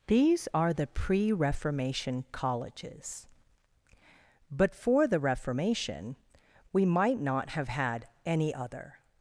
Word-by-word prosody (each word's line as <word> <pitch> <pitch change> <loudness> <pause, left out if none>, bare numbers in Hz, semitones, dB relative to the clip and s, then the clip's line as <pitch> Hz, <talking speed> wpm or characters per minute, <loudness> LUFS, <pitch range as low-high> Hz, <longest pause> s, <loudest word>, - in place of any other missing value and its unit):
These 295 +10 +5
are 165 +1 +3
the 150 -3 -2
pre 200 +2 0
Reformation 135 -6 -1
colleges; 125 -2 -6 1.2
but 190 +6 +2
for 255 +9 +4
the 170 - +2
Reformation, 140 - -2 0.6
we 190 0 +4
might 195 +9 +3
not 135 -1 -2
have 150 -4 -4
had 125 -3 -3 0.2
any 160 -3 0
other. 125 -3 -11
155 Hz, 110 wpm, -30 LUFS, 130-195 Hz, 1.2 s, These